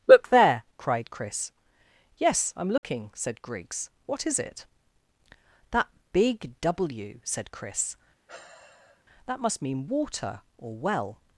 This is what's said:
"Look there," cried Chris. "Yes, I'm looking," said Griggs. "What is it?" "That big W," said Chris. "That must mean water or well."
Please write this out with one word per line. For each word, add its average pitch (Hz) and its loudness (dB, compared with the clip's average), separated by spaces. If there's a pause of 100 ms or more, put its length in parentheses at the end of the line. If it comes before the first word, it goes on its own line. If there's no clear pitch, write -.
"Look - 10
there," 175 6 (120)
cried 117 -4
Chris. - -10 (680)
"Yes, - 0
I'm 185 -4
looking," 120 -2
said - -6
Griggs. - -10 (160)
"What 277 -6
is 311 -2
it?" - -10 (1040)
"That 233 0 (240)
big 208 0
W," 120 -4
said - -8
Chris. - -8 (1300)
"That 254 -6
must 233 -2
mean 135 -4
water 170 -4 (160)
or 113 -12
well." 120 -4 (180)